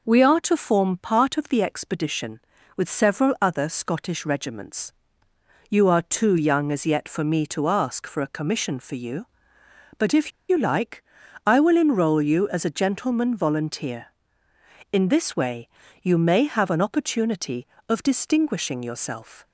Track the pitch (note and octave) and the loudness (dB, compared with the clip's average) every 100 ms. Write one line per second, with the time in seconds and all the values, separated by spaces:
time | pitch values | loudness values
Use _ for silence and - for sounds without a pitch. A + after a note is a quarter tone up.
0 | - A#3 C4 E4 - D#4+ - G#3 F#3+ F3+ | 4 6 6 4 0 -2 2 0 2 -2
1 | - A3 C4 - - A#3+ F#3 - - F#3+ | 0 2 2 -2 -2 -2 -2 -4 -8 -4
2 | D3+ - A2+ A2 _ _ _ - F3 - | -4 -6 -8 -12 _ _ _ -6 -4 2
3 | G#3 G3 C4+ - F#3+ D#3 D3+ - - E3 | 2 2 0 2 0 0 -4 -4 -4 -6
4 | - E3 D3+ C#3 C#3 A2+ G2 - - _ | -4 -6 -4 -4 -4 -10 -10 -10 -10 _
5 | _ _ _ _ _ _ _ G#3 G3 E3+ | _ _ _ _ _ _ _ 4 4 4
6 | - - A3 F3 D3+ C#3+ D3 D3 D#3+ D3 | 0 0 2 2 2 2 0 -2 0 -2
7 | - - D3+ D#3+ D3+ - D3 G3 C3 - | -4 -4 -2 0 -2 -2 0 0 -2 -6
8 | - - C#3 - D3+ A3 - C3 - C3 | -8 -8 -6 -6 -4 -4 -4 -8 -8 -10
9 | A#2+ C#3 A#3+ _ _ _ _ - _ - | -8 -8 -10 _ _ _ _ -20 _ -4
10 | G#3+ D4+ D4 _ - F4+ F#3+ D3 A#3 - | 0 0 0 _ -2 0 2 0 -2 -12
11 | _ _ - - - B3+ D#4+ E4+ D#4 G#3+ | _ _ -20 -4 2 4 6 4 4 4
12 | D#3+ D#3 D3 D#3+ G3+ F3 F3 - F#3+ G3 | 2 2 2 0 0 -2 -4 -2 -2 -2
13 | B3+ A#3 A#3+ A3+ D#3 D#3 D3+ - C#3+ A#2+ | -2 -2 -2 0 0 0 -2 -6 -8 -8
14 | - _ _ _ _ _ _ - - G3 | -12 _ _ _ _ _ _ -20 -2 0
15 | F#3 D4+ - - B2+ A#2+ - _ - _ | 2 2 0 -2 -4 -6 -14 _ -20 _
16 | F#3 E3+ E3 F#3 D4 - F#3+ E3 G3+ D4+ | 2 4 4 4 2 0 0 0 0 -2
17 | - A#3 A3+ G3+ - B2 - _ - A3+ | -4 -4 -2 -4 -6 -8 -10 _ -4 -2
18 | - C4 - D#4 D#4 F3+ - B2+ A#2+ A#2 | 0 -2 0 0 0 -2 -4 -6 -6 -6
19 | - A2+ A2 - _ | -6 -8 -14 -20 _